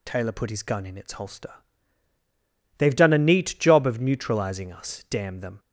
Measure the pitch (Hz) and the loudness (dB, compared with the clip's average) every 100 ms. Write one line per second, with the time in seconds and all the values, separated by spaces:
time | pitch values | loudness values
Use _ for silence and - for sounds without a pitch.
0 | - 123 113 - 113 104 - 107 95 95 | -6 -4 -4 -6 -8 -8 -6 -6 -6 -14
1 | - - 101 - - - _ _ _ _ | -14 -12 -12 -12 -16 -18 _ _ _ _
2 | _ _ _ _ _ _ _ _ 147 127 | _ _ _ _ _ _ _ _ 0 6
3 | 165 151 151 185 170 - 160 156 131 113 | 6 6 4 4 0 0 6 6 4 -2
4 | 131 135 - 110 95 92 90 85 - - | -2 -2 -2 -2 -2 -6 -10 -12 -14 -14
5 | - 107 98 92 92 101 _ | -8 -6 -6 -10 -12 -16 _